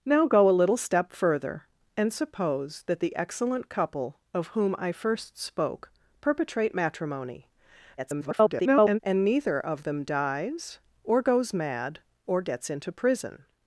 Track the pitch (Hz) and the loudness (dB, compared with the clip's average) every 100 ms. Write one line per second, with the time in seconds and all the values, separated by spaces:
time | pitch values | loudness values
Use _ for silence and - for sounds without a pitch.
0 | - 294 320 208 196 180 180 240 - 180 | 4 4 6 8 8 6 4 2 2 0
1 | 180 - 180 147 143 151 _ _ _ - | 0 0 0 0 -4 -10 _ _ _ -2
2 | 214 - 302 - 170 139 143 - - 170 | -2 -2 -8 -2 -2 -2 -6 -10 -4 -2
3 | 175 - 175 - 240 254 - - 160 147 | -2 -2 -6 -4 -4 -4 -6 -4 -4 -4
4 | 127 - _ 180 165 220 196 185 185 170 | -8 -10 _ -6 -4 -2 -2 -2 -4 -4
5 | 220 226 - - - - 151 - - _ | -4 -4 -8 -12 -10 -4 -4 -4 -16 _
6 | _ _ 285 294 311 233 220 180 160 - | _ _ -2 -2 -2 -2 -2 0 -4 -4
7 | 156 139 127 127 _ _ _ - - - | -6 -6 -8 -12 _ _ _ -20 -20 -12
8 | 131 147 143 220 214 127 185 269 208 208 | -6 -6 -4 2 2 4 4 6 6 4
9 | 202 190 196 269 240 143 156 147 151 147 | 2 2 2 2 0 -2 -2 -4 -4 -4
10 | 135 147 143 139 196 330 - - _ _ | -2 -2 -2 -2 -6 -8 -12 -18 _ _
11 | - 240 254 247 247 185 151 120 127 156 | 0 2 4 2 0 -2 -2 -4 -6 -10
12 | _ _ - 185 175 123 - 147 185 - | _ _ -4 -2 -2 -6 -6 -8 -8 0
13 | 247 254 - - _ _ | 0 0 -4 -14 _ _